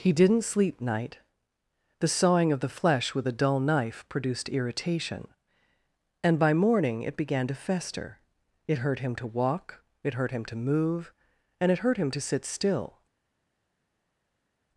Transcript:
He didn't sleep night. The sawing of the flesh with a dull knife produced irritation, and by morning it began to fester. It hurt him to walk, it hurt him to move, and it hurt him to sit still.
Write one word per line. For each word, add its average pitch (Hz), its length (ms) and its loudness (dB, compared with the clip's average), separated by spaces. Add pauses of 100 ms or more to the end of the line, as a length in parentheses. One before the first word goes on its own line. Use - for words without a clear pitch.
He 185 120 4
didn't 190 280 6
sleep 202 400 0
night. 120 380 -4 (800)
The 165 80 2
sawing 170 440 4
of 131 80 0
the 135 80 -2
flesh 143 460 0
with 127 120 -2
a 127 60 0
dull 135 260 0
knife 131 520 0
produced 127 400 -4
irritation, 139 800 -4 (920)
and 165 160 4
by 151 140 4
morning 160 520 2
it - 120 -6
began 135 320 -2
to 139 60 -4
fester. - 640 -6 (500)
It 147 120 0
hurt 127 200 -2
him 123 160 -6
to 120 100 -10
walk, 127 560 -4 (220)
it 147 80 -2
hurt 127 200 -4
him 117 120 -6
to 113 120 -12
move, 160 580 -2 (440)
and 180 140 4
it 175 60 2
hurt 247 180 0
him 156 140 0
to 147 100 -6
sit 135 240 -4
still. - 560 -2 (1800)